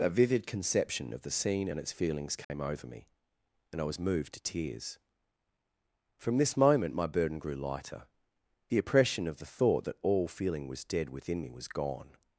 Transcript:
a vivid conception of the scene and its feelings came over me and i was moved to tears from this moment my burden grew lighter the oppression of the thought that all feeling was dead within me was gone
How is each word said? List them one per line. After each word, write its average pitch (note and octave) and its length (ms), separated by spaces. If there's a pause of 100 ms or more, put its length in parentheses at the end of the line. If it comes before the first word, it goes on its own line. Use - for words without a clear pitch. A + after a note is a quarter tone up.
a F2 80
vivid A#2+ 380
conception F2+ 640
of B1 80
the C#2+ 80
scene G2 400
and D#2 100
its C#2+ 140
feelings D2+ 460
came D2 240
over C#2+ 260
me A#1 200 (640)
and D#2+ 120
i - 20
was D#2 160
moved F2 340
to - 60
tears C2+ 580 (1200)
from A#2+ 180
this C#3 180
moment C3+ 380
my E2 140
burden D#2+ 320
grew D2 160
lighter C#2 480 (680)
the A#2+ 80
oppression A#2+ 500
of D#2 100
the - 140
thought G#2 340
that - 180
all F#2+ 240
feeling E2 400
was C2 180
dead E2 240
within E2 320
me C#2+ 100
was B1 200
gone C#2+ 480 (220)